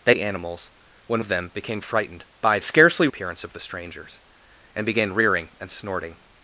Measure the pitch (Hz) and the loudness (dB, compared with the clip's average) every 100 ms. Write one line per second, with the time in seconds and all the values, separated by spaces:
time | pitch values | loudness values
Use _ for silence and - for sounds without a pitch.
0 | - 120 101 95 85 87 - _ _ _ | 4 4 2 -4 -6 -10 -14 _ _ _
1 | - 117 104 90 90 104 104 104 - 113 | -4 -2 0 -2 -2 -8 -6 -8 -2 -2
2 | - 87 - _ 113 104 - 160 170 - | -2 -10 -20 _ 2 2 4 6 6 6
3 | 156 - 92 85 87 85 - 90 87 80 | 0 0 -8 -8 -12 -12 -12 -10 -10 -14
4 | 76 - _ _ _ - - - 107 113 | -16 -20 _ _ _ -20 -12 -6 -2 0
5 | 104 95 110 90 82 - 101 - 104 92 | 2 4 4 2 -2 -14 -10 -8 -6 -6
6 | 82 82 _ _ | -6 -14 _ _